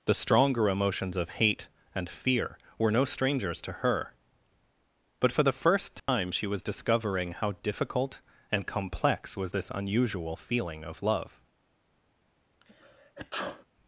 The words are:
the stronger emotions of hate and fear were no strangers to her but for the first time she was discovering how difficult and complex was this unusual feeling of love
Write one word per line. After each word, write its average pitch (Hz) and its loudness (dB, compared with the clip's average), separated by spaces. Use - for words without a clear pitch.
the 107 4
stronger 117 4
emotions 95 0
of 87 -2
hate 107 0
and 90 -4
fear - -2
were 110 4
no 117 4
strangers 131 -2
to - -8
her - -2
but 127 4
for 151 2
the 135 2
first 185 2
time 98 0
she - -2
was 101 -2
discovering 101 0
how 104 -2
difficult 131 -2
and 101 0
complex - -2
was 95 -4
this 95 -4
unusual 98 0
feeling 85 -6
of 78 -10
love 101 -2